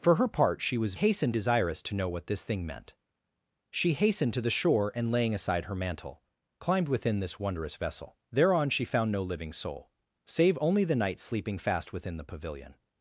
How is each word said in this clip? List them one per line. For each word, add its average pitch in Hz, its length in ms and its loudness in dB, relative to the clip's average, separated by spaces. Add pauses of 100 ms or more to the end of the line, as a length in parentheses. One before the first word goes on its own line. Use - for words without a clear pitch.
For 170 140 6
her 226 120 2
part 101 360 2
she 123 160 -2
was 104 160 0
hastened 147 420 2
desirous 107 540 2
to 104 120 -6
know 95 120 0
what 87 200 -6
this 104 160 -2
thing 92 220 -4
meant. 65 300 -12 (760)
She - 220 0
hastened 156 420 0
to 123 80 -2
the 113 80 0
shore, 107 460 2
and 117 160 -2
laying 117 220 2
aside 87 320 0
her 98 100 -6
mantle, 87 460 -6 (380)
climbed 180 280 0
within 117 320 0
this 92 200 -4
wondrous 85 360 -4
vessel. - 400 -6 (160)
Thereon 151 380 4
she - 160 -2
found 113 260 0
no 98 100 0
living 82 300 -4
soul, 71 400 -8 (320)
save 170 380 2
only 190 240 2
the 160 100 2
knight 98 240 0
sleeping 104 380 -2
fast 90 360 -2
within 87 260 -6
the 76 60 -10
pavilion. 76 520 -10 (240)